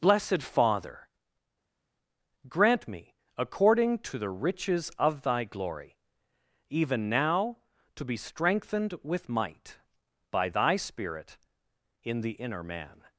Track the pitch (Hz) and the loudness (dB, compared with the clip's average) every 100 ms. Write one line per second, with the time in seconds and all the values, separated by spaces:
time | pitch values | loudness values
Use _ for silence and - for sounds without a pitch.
0 | 180 202 - 175 127 - 117 104 76 - | 6 4 2 -2 0 2 4 2 -4 -16
1 | - _ _ _ _ _ _ _ _ _ | -20 _ _ _ _ _ _ _ _ _
2 | _ _ _ _ 131 160 214 240 - 90 | _ _ _ _ -10 4 6 4 -2 -10
3 | - _ _ - 127 - 202 226 240 233 | -12 _ _ -4 -4 4 6 6 2 0
4 | - 117 101 92 147 - - 175 - - | -4 -4 -4 -2 -2 -2 -2 -2 -4 0
5 | 151 147 135 120 110 101 92 78 71 _ | 0 2 -2 -2 -2 -4 -4 -6 -12 _
6 | _ _ _ _ _ _ _ 151 147 123 | _ _ _ _ _ _ _ -2 0 0
7 | 104 120 151 175 226 233 _ _ _ - | 2 2 2 0 -2 -8 _ _ _ -10
8 | 127 120 - - 170 202 - 214 214 175 | -6 -6 -8 0 2 2 -2 -4 -2 -6
9 | 143 175 - 117 95 80 - - _ _ | -4 -4 -2 -2 -2 -6 -20 -20 _ _
10 | _ _ _ 95 92 95 127 190 - - | _ _ _ -2 0 2 2 2 -4 -8
11 | 92 80 - - _ _ _ _ _ _ | -8 -8 -12 -20 _ _ _ _ _ _
12 | 120 117 113 107 120 95 85 85 76 - | -6 -4 -4 -6 -8 -8 -8 -10 -10 -18
13 | - | -20